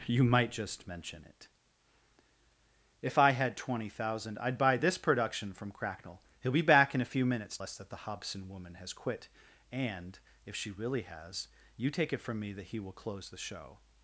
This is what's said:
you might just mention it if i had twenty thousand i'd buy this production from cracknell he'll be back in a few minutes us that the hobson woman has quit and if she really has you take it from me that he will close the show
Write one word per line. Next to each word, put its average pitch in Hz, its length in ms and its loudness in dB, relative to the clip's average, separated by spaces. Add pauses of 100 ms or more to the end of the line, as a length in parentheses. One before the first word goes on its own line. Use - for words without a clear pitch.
you 123 160 4
might 120 280 6
just - 360 -8
mention 85 380 -12
it - 220 -20 (1600)
if - 160 2
i 139 140 10
had 123 220 0
twenty 113 320 -4
thousand 110 520 -4
i'd 123 180 -2
buy 131 200 6
this 175 200 2
production 113 560 0
from 101 180 -10
cracknell 95 520 -8 (160)
he'll 127 120 -2
be 160 120 4
back 143 320 8
in 131 60 2
a 120 120 -4
few 131 100 2
minutes 120 380 -2
us - 160 -10
that 98 100 -14
the - 140 -12
hobson 98 460 -8
woman 90 260 -12
has 90 180 -10
quit - 360 -6 (420)
and 98 480 -4 (260)
if 104 120 -12
she - 160 -6
really 113 300 -2
has 85 440 -12 (300)
you 131 160 0
take 156 200 0
it 131 80 -2
from 113 200 -6
me 104 120 -6
that 95 220 -10
he 113 60 -4
will 95 120 -8
close 98 380 -8
the 92 80 -14
show 78 400 -12 (260)